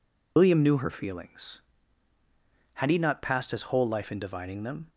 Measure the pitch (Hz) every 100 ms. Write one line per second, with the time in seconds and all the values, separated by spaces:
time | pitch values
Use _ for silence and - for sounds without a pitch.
0 | _ _ _ - 185 165 147 143 139 -
1 | 98 90 87 - - - _ _ _ _
2 | _ _ _ _ _ _ _ - 139 175
3 | 160 135 - 131 - 113 - 127 120 110
4 | - 104 98 92 90 101 110 151 160